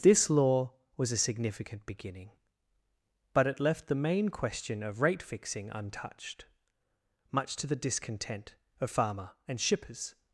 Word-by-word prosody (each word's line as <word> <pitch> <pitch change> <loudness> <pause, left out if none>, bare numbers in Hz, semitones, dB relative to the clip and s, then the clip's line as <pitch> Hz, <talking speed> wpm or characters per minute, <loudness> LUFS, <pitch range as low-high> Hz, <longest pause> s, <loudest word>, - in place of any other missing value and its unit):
This 200 -2 +9
law 130 -3 +5 0.2
was 125 -3 0
a 115 - -1
significant 110 -1 -1
beginning; 95 -1 -12 1.0
but 135 -1 +7
it 140 0 -1
left 155 +2 +1
the 145 - +2
main 180 +9 +2
question 115 - -4
of 105 +4 -6
rate 165 +5 +4
fixing 105 -1 -7
untouched, 105 -2 -9 0.9
much - - -1
to - - -2
the 150 0 0
discontent 115 -5 -4 0.2
of - - -1
farmer 100 -3 -1 0.2
and 125 -5 -5
shippers. - - 0
120 Hz, 140 wpm, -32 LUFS, 105-145 Hz, 1.0 s, This